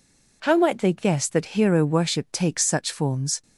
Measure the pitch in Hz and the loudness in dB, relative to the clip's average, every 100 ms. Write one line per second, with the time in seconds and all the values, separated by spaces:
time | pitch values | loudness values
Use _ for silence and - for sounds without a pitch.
0 | _ _ _ _ - 339 339 214 190 170 | _ _ _ _ 0 2 2 2 0 0
1 | 208 151 - 160 - 202 214 170 151 160 | 0 0 0 -4 -2 0 2 4 2 0
2 | 170 151 - - 180 - - 151 - - | 0 -4 -6 -2 -2 0 -2 -2 -4 -4
3 | 147 131 139 - _ | -2 -2 -4 -6 _